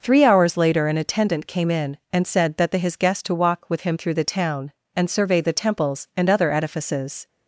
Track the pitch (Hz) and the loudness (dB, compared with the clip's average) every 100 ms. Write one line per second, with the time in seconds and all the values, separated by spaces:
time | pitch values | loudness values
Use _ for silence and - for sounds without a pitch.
0 | - 277 269 196 175 170 165 160 151 156 | 4 6 6 6 4 2 2 2 0 -2
1 | 160 - 208 160 - 180 170 165 143 143 | -2 -2 -2 -2 -4 -4 -2 -2 -4 -8
2 | _ 180 180 180 165 156 170 185 175 - | _ -2 0 0 0 0 0 0 -2 0
3 | 180 190 - 170 175 175 _ 170 180 165 | -2 -2 -4 0 0 -2 _ -4 -2 -2
4 | 170 160 151 190 170 143 139 _ _ - | -2 -2 -2 -2 -4 -4 -10 _ _ -2
5 | 175 - 196 180 165 160 220 208 147 139 | -2 0 2 2 2 -2 -2 0 -2 -4
6 | - - 180 202 165 151 156 156 - 143 | -8 -2 2 2 2 0 -2 -6 -4 -4
7 | 135 - - _ | -4 -10 -18 _